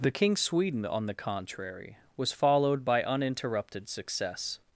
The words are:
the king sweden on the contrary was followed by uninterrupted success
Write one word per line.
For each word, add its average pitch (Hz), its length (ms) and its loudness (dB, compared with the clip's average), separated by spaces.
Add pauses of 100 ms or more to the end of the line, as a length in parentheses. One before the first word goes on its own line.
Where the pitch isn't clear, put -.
the 139 60 4
king 202 260 4
sweden 170 480 0
on 107 220 -2
the 104 80 -4
contrary 95 840 -8 (200)
was 131 140 -2
followed 143 520 4
by 120 200 4
uninterrupted 123 840 -2
success - 720 -6 (180)